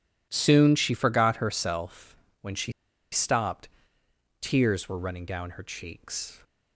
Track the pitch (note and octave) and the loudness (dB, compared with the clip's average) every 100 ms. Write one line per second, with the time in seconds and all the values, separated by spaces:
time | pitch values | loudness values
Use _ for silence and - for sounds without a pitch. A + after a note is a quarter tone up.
0 | _ _ _ - - D3 D3 D3 - A#2+ | _ _ _ -2 6 8 8 6 0 0
1 | B2+ A#2 A2+ A#2 A2 - F2+ E2+ F2 - | 0 4 2 2 -4 -2 -4 -4 -6 -16
2 | - - _ _ G2+ G2 - - _ _ | -20 -20 _ _ -10 -8 -10 -12 _ _
3 | _ - - B2 G#2 - - _ _ _ | _ -6 -2 -2 -2 -6 -16 _ _ _
4 | _ _ _ _ - C3+ A#2 F#2+ - F#2 | _ _ _ _ -2 2 2 0 -4 -6
5 | F2+ F2+ F2 F2+ F2+ - G#2 - E2+ - | -6 -8 -8 -8 -8 -12 -14 -14 -14 -16
6 | - - - - _ _ _ | -12 -12 -12 -18 _ _ _